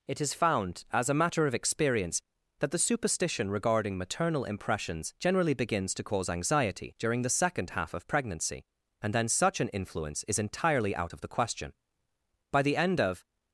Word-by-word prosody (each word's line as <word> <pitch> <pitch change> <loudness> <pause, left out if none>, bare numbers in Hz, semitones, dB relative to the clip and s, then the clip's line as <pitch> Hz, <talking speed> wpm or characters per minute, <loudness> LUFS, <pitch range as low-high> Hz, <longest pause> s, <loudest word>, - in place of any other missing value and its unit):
It 135 +3 -5
is 140 -2 +1
found, 115 - +1
as 125 - +2
a 140 - +3
matter 165 0 +3
of 130 - -1
experience, 115 - +1 0.4
that 145 -1 -1
the 175 - -1
superstition 185 - +2
regarding 105 -1 +1
maternal 140 - -1
impressions 100 -5 -4
generally 180 -4 +3
begins 105 -7 -1
to - - -6
cause 95 -5 -2
anxiety 90 - 0
during 115 +2 0
the 125 - -1
second 175 - +2
half - - -4
of 85 +1 -8
pregnancy; 110 - -2 0.3
and 105 0 -3
then 115 -1 +2
such 185 +11 +4
an - - 0
influence 80 -7 -5
is - - +2
entirely 110 +1 +1
out 85 -1 -4
of - - -14
the - - -9
question. - - -3 0.8
By 140 - +5
the 145 +1 +2
end 175 +3 +3
of 90 -1 -1
115 Hz, 175 wpm, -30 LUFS, 95-155 Hz, 0.8 s, By